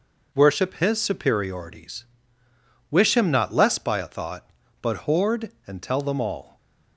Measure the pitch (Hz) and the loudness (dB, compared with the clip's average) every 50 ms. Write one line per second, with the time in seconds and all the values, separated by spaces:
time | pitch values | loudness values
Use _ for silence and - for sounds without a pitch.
0 | _ _ _ _ _ _ _ 135 143 147 - - 190 180 - - 170 202 226 220 | _ _ _ _ _ _ _ 6 6 6 6 4 -2 -2 0 0 0 0 0 -2
1 | - - 190 - - 139 117 104 101 95 92 90 85 82 80 82 80 - - - | -2 -4 -4 0 0 0 0 2 0 -4 -6 -8 -10 -12 -16 -18 -18 -16 -18 -18
2 | - _ _ _ _ _ _ _ _ _ _ _ _ _ _ _ _ _ 143 170 | -18 _ _ _ _ _ _ _ _ _ _ _ _ _ _ _ _ _ 2 2
3 | 214 - - 240 208 175 139 120 104 - 101 131 190 233 - - _ - 107 101 | 2 4 2 2 2 4 2 2 0 2 2 2 2 2 2 -4 _ -2 -2 -2
4 | 87 80 - - 87 82 90 90 _ _ _ _ _ _ _ _ - 120 107 95 | -4 -6 -8 -8 -8 -8 -8 -10 _ _ _ _ _ _ _ _ -4 -4 -4 -2
5 | - - 151 170 196 214 233 226 226 220 _ _ _ - 98 90 - - 131 139 | -2 -2 0 0 0 0 -2 -4 -6 -12 _ _ _ -12 -12 -12 -6 -4 -4 -2
6 | 143 143 139 139 120 104 85 69 - - _ _ _ _ _ _ _ _ _ | -2 -2 -2 -2 -2 -4 -4 -8 -12 -18 _ _ _ _ _ _ _ _ _